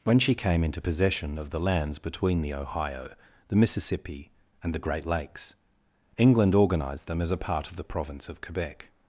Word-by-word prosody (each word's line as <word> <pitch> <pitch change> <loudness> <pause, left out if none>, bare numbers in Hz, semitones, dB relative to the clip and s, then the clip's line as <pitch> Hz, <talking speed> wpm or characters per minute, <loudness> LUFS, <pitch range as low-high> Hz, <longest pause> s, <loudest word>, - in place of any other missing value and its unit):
When 115 +3 +6
she 130 +1 +5
came 90 -9 +1
into 80 -2 -3
possession 85 -3 0
of 75 -2 -9
the 80 - -4
lands 80 -5 0
between 85 +3 -1
the 75 -2 -4
Ohio, 70 -1 -6 0.4
the - - -2
Mississippi, 100 -9 +3 0.3
and 85 -2 -3
the 80 - -4
Great 80 0 -4
Lakes, 80 -5 -4 0.6
England 115 -5 +6
organized 80 -9 +2
them 85 0 -4
as 85 +1 -1
a 95 - 0
part - - -4
of - - -15
the - - -8
Province 70 -1 -7
of - - -12
Quebec. - - -8
85 Hz, 185 wpm, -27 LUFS, 75-95 Hz, 0.6 s, When